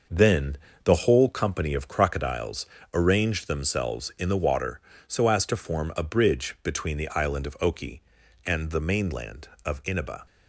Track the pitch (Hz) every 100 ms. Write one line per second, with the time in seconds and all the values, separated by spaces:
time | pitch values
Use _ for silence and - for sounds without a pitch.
0 | _ 85 107 82 71 69 - _ - 87
1 | - 120 131 - 107 90 78 69 - -
2 | 98 - 69 60 55 53 - - - 82
3 | 87 101 110 98 - 73 67 - 60 57
4 | - - 90 98 80 67 64 62 _ -
5 | _ - 117 107 - 110 - 80 78 -
6 | 78 113 110 65 - - 90 80 82 76
7 | 78 - 76 71 69 - 87 - 62 -
8 | _ _ _ _ - 80 80 80 80 104
9 | 95 62 55 57 - - 80 69 - 95
10 | - 50 - _